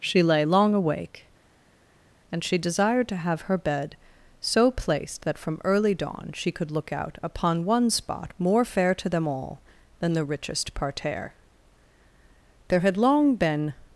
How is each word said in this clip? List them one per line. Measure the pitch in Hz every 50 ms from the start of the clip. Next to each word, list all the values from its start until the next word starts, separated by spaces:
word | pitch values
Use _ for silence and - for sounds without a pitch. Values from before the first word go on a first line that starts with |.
| -
She | - - 190 170
lay | 165 160 151 151
long | 156 180 196 208 214 208
awake, | 202 180 156 147 147 165 - - - - _ _ _ _ _ _ _ _ _ _ _ _ _ _ _ _ _ _ _ _ _
and | - 170
she | 165 - 190
desired | 180 160 175 170 - 196 214 240 254 247 -
to | 196
have | 180 160 175 165 156
her | - - 190 180
bed | - 156 147 143 147 143 - - - - - - - - - _
so | - - - 220 233 254
placed | 247 - - - 156 143 - - - -
that | - 160 147 -
from | - 165 156 - -
early | 190 196 202 214 208 196
dawn | 156 151 - - - - -
she | - - - 180
could | - - 175 151
look | 151 156 - -
out | 147 143 156 156 - -
upon | - 165 - - - 170 165 170 170
one | 190 226 240 247 233
spot | - - - - - - - - - -
more | 175 180 202 233 247
fair | - - - 180 180 190
to | - - 185
them | 175 165 160
all | 151 135 131 131 - - - _ - - - _ _ - _
than | - 170 165
the | 160 151
richest | 143 147 143 - - 156 - - - -
parterre. | - 147 139 - - - 151 - - - - - _ _ _ _ _ _ _ _ _ _ _ _ _ _ _ _ _ _ _ _ _ _ _ _ _ _ _
There | 180 175
had | 175 196 180
long | 196 233 262 285 294 294 285 254
been | 190 175 160 151 147 151 151 135 - - - -